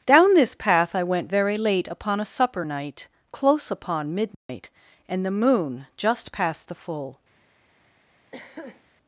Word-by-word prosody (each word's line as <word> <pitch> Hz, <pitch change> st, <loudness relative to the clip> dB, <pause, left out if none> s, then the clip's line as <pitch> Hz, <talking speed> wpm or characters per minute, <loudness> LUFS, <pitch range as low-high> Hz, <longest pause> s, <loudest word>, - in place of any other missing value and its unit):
Down 325 Hz, +9 st, +9 dB
this 290 Hz, -, +5 dB
path 170 Hz, -3 st, +2 dB
I 185 Hz, -2 st, 0 dB
went 180 Hz, -1 st, -2 dB
very 200 Hz, +1 st, +1 dB
late 205 Hz, -5 st, 0 dB
upon 205 Hz, +4 st, -4 dB
a 210 Hz, -, -5 dB
supper 250 Hz, -9 st, 0 dB
night, 145 Hz, -3 st, -8 dB, 0.2 s
close 280 Hz, -2 st, +1 dB
upon 165 Hz, -5 st, -4 dB
midnight, 195 Hz, -, -7 dB, 0.4 s
and 185 Hz, +1 st, -3 dB
the 190 Hz, -, -2 dB
moon 190 Hz, -, +1 dB
just 230 Hz, +3 st, -1 dB
past 165 Hz, -4 st, -3 dB
the 175 Hz, -, -11 dB
full. 145 Hz, -6 st, -10 dB
190 Hz, 140 wpm, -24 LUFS, 165-220 Hz, 0.4 s, Down